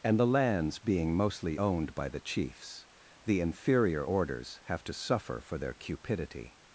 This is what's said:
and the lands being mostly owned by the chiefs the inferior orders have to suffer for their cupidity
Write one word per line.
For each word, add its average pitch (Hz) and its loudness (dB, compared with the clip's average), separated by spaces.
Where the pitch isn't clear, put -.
and 110 4
the 120 6
lands 113 2
being 82 2
mostly 92 0
owned 90 0
by 69 -4
the 69 -6
chiefs - -6
the 101 2
inferior 85 2
orders 69 -2
have - -6
to 80 -8
suffer - -4
for - -8
their 67 -6
cupidity 76 -8